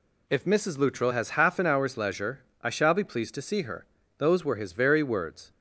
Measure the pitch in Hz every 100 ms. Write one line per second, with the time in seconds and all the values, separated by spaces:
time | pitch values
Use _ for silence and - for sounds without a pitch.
0 | _ _ _ 135 170 208 202 139 139 -
1 | 123 123 107 - 165 - 175 139 135 -
2 | 101 95 101 139 _ _ 120 - 151 180
3 | 202 120 110 - - 208 127 85 _ _
4 | _ _ 147 180 151 107 101 92 131 156
5 | 143 104 80 - - _